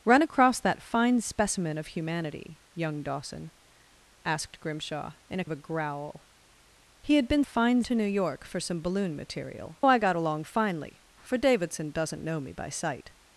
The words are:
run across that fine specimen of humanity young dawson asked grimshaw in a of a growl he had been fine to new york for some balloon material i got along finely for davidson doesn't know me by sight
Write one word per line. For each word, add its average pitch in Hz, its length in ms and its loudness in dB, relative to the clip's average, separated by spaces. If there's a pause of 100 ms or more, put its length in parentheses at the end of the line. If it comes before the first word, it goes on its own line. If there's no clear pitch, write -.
run 254 200 8
across 254 360 4
that - 220 0
fine 240 400 2
specimen 180 560 -2
of 156 100 -8
humanity 160 680 -6 (160)
young 156 300 -4
dawson 151 480 -8 (760)
asked - 340 -4
grimshaw 151 540 -8 (160)
in 185 100 -6
a 180 60 -4
of 156 60 -10
a 156 60 -4
growl 147 680 -8 (800)
he 294 140 4
had 269 120 4
been 294 160 4
fine 240 400 4
to 247 120 0
new 220 100 2
york 196 380 0
for - 160 -6
some 170 220 -4
balloon 180 340 -2
material - 720 -10
i 254 120 8
got 190 180 4
along 156 280 0
finely 190 580 -2 (200)
for - 140 -2
davidson 185 540 2
doesn't 160 340 -4
know 160 160 -2
me 131 140 -10
by - 160 -8
sight 143 420 -6 (240)